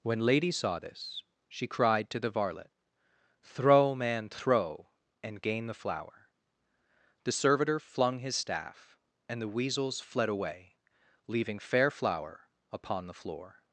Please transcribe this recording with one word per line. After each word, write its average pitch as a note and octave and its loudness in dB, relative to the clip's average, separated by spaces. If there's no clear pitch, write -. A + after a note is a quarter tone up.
When A2+ 0
lady C#3 4
saw F#2 -2
this, - -12
she - -8
cried A2 2
to A#2+ -6
the A#2 -2
varlet, F#2+ -4
"Throw, C#3 6
man, A#2 -2
throw, F#2+ 0
and G#2+ -10
gain A2+ -2
the A2+ -8
flower." D#2+ -8
The B2 0
servitor D3 2
flung B2+ 0
his B2+ -6
staff, - -8
and A#2+ -6
the A2 -4
weasels C3 -4
fled A2+ -2
away, F#2 -6
leaving A2 -4
fair C3 2
flower E2 -4
upon F#2+ -6
the F2 -12
floor. F2+ -12